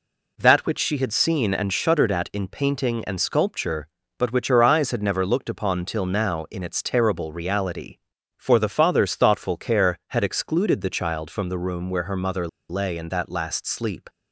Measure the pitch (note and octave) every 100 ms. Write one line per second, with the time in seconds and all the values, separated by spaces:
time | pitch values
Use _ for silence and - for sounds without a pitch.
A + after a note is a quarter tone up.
0 | _ _ _ - B2 C#3+ - D3 - C#3+
1 | B2+ - - D#3+ G#2+ G2 G2 - - D#3+
2 | A2+ F2+ F2 G#2 F#2+ - C#3 C#3+ B2+ A#2
3 | - F#2+ - D3 G3+ - - D#2 D2 _
4 | _ _ A#2+ A#2+ - B2 A#2+ D#3 C3+ A2+
5 | G#2 F#2 F#2 B2+ - G2+ G#2 F2+ F2 A2
6 | F#2 G2 G#2+ E2 D#2+ G#2 F2 - - B2
7 | A2+ E2+ D#2+ D#2+ E2+ G2+ F#2+ E2+ A1+ -
8 | _ _ _ _ - A#2 G2+ - E3 C#3+
9 | G2 - A#2 G#2 - F2 - A2 F#2 F2
10 | _ B2+ G2+ - - D#3+ G3+ B2 F2+ -
11 | F2 D#2+ D#2+ - F#2 F2+ F2+ F2 F2+ F2+
12 | E2+ F#2+ F#2+ F#2 E2+ _ - F#2 G2 E2+
13 | E2 F2+ - F2 D#2+ - - - A2+ F2
14 | - _ _